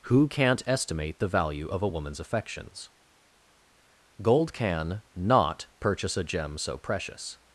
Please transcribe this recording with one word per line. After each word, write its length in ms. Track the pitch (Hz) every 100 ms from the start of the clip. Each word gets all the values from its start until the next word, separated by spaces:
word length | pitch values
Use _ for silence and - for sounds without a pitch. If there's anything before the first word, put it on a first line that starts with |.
Who 220 | - 127 147
can't 360 | - 131 127
estimate 540 | - 135 - 80 78 -
the 80 | 98
value 400 | 95 78 73 78
of 160 | 95
a 40 | 101
woman's 340 | 82 73 73
affections? 720 | - 113 - - - - - _ _ _ _ _ _ _ _ _ _ _ _ -
Gold 320 | 98 139 165
can 480 | - 110 82 80 101 _ -
not 520 | 95 127 78 - - _
purchase 360 | 107 92 90 -
a 60 |
gem 340 | 82 87 76 76
so 200 | - 65
precious. 600 | - 98 - - - - _